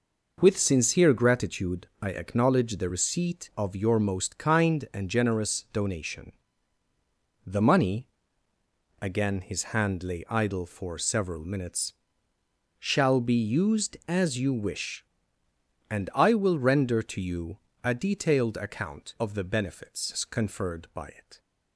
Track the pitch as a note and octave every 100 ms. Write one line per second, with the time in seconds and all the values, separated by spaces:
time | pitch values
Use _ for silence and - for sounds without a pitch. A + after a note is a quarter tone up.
0 | _ _ _ - F3+ - - C3+ A#2 -
1 | E3+ A2 A#2+ B2 F#2+ - F2+ F2+ - _
2 | G2+ - - A#2+ B2+ C3 A#2 F#2+ F#2 F2+
3 | - - F3 E3+ - - G2+ G2 A2+ A2+
4 | G#2 F#2 - - D3+ D#3+ E3 D#3 A#2+ -
5 | F#2+ A#2 A#2+ A2 G#2+ - - A2 G2+ E2+
6 | D2 - - _ _ _ _ _ _ _
7 | _ _ _ _ - G2+ A2 F#3 G2 G#2+
8 | - _ _ _ _ _ _ _ _ _
9 | G2+ G2 G2+ G2 - F#2 - A2+ G#2 F#2
10 | F2+ F2 - A2+ G#2 F#2+ F2 - F#2 E2
11 | - A2+ F#2 D#2+ D#2+ G2 F2 - - _
12 | _ _ _ _ _ _ _ _ - -
13 | C3+ C3 A#2+ A#2+ G#2+ C3 G3+ A3 - -
14 | - F3+ F3 B2 C3+ B2 G2+ D#2 - -
15 | _ _ _ _ _ _ _ _ _ G#2+
16 | F#2+ C3+ F3 A#3 G3 E3 B2+ C#3+ B2+ A2+
17 | - - F2+ F2 E2+ - _ _ B2 B2
18 | G3 G3 E3 C#3 A#2 G#2+ G2+ - E2+ D2
19 | - - A2 G2+ F2+ A2 F#2 - - -
20 | - - - - G#2+ - F#2 E2+ - -
21 | D2+ - _ - _ _ _